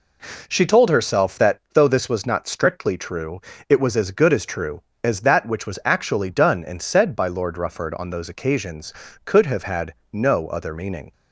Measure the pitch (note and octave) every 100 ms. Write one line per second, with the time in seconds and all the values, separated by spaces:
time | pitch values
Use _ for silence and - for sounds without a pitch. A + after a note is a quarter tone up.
0 | _ _ - - - - F3+ A3 A#3 C#3
1 | - G#2 F#2+ - G#2+ - _ D#3 D3 B2+
2 | - A2+ A#2 G#2+ - - C3+ - G#2+ F2+
3 | - F2 D#2+ F2+ - - - C#3 C3 A2
4 | F#2+ G2 D#3+ B2+ - - D#2 D2+ _ _
5 | A#2 G2+ B2 D#3+ A#2 A2 - F#2+ B2 F3+
6 | - A#2 F#2+ A2 E3+ G2+ D#2+ F2 - F3+
7 | G#3+ G#2+ F#2 F2+ F2+ E2 E2+ - E2 -
8 | F2+ F2 E2+ - C3 C#3 F#2+ D#2+ - -
9 | - - - G3+ E3 G#2+ G2+ F2+ E2 -
10 | _ G#2 C3 G2+ D#2+ E2+ E2 D#2+ G2 E2+
11 | - _ _